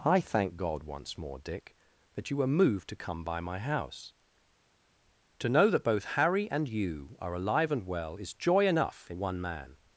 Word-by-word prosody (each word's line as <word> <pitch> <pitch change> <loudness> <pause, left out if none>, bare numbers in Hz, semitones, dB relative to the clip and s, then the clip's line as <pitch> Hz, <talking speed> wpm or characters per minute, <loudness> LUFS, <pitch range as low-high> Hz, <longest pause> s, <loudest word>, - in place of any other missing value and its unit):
"I 175 +6 +6
thank 100 - -1
God 80 -4 -4
once 70 -1 -9
more, 70 -1 -9
Dick, 70 - -10 0.4
that - - -7
you 140 - -2
were 135 -2 +2
moved 135 - +4
to - - -8
come 85 -1 -7
by 85 0 -3
my 90 +2 -6
house. 145 +6 -4 1.3
To - - -1
know - - +7
that - - +2
both 105 -3 +2
Harry 195 +5 +3
and 150 -4 -1
you 90 -11 -4
are 85 0 -6
alive 110 - +1
and 120 -9 -2
well 85 -3 -5
is 100 -3 -8
joy 195 +3 +4
enough 165 - +1
in 85 - -8
one 90 -2 -3
man." 85 -6 -8
95 Hz, 195 wpm, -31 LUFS, -, 1.3 s, know